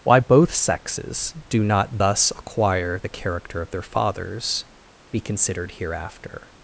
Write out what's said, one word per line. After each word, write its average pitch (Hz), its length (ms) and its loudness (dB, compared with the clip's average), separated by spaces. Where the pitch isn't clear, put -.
Why 123 160 8
both - 360 6
sexes - 800 -4
do 113 120 2
not 104 380 2
thus 101 340 2
acquire 92 680 0
the - 80 -8
character - 520 -6
of 82 100 -8
their 92 100 -6
fathers, 98 840 -4
be 110 100 -2
considered 90 520 -4
hereafter. - 760 -10